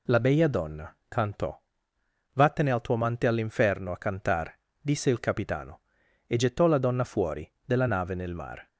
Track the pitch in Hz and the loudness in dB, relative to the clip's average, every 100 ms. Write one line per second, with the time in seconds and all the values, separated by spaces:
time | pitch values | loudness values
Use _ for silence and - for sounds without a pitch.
0 | - 120 123 147 160 110 78 76 82 _ | 2 2 4 4 4 2 -4 -8 -14 _
1 | _ - 104 - 87 - _ _ _ _ | _ -2 -2 -2 -6 -6 _ _ _ _
2 | _ _ _ 131 147 - 147 120 - 117 | _ _ _ 2 2 2 0 0 0 0
3 | 117 120 127 113 110 - 110 95 92 90 | 0 0 0 0 -2 2 2 2 -6 -6
4 | 107 95 - 85 80 - _ _ 147 143 | -6 -4 -2 -2 -2 -12 _ _ -4 -2
5 | 147 120 - 110 95 82 67 - _ _ | 0 0 -2 -4 -4 -6 -8 -18 _ _
6 | _ _ _ 120 123 - 170 147 127 123 | _ _ _ 0 0 2 2 4 2 -2
7 | 123 110 85 73 78 _ - 123 127 95 | -2 -2 -2 -4 -12 _ -2 0 2 0
8 | 90 90 90 87 67 62 - | -2 -4 -6 -8 -10 -14 -18